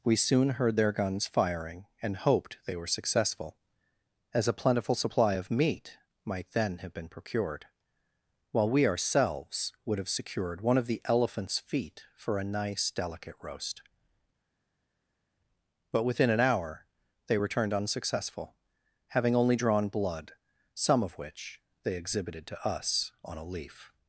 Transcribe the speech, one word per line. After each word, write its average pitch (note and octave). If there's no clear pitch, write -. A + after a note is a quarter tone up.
We A2+
soon C3
heard A#2
their G#2+
guns G2
firing, F2
and G2+
hoped A#2+
they F2+
were E2+
successful, -
as A#2
a A#2
plentiful B2
supply A2
of F#2
meat A#2+
might F#2
then G#2
have F2+
been E2+
procured, -
while A2
we C#3
ourselves F2
would G#2+
have F#2+
secured F2+
one B2
of A#2+
the A#2
elephant's A#2
feet -
for G#2
a G2
nice G2+
delicate E2+
roast; -
but A#2
within B2
an A2
hour G2
they A2
returned G#2
unsuccessful, G#2
having A#2+
only B2
drawn G#2+
blood, F2+
some C3
of F#2+
which -
they G2
exhibited F2
to -
us -
on E2
a D#2+
leaf. -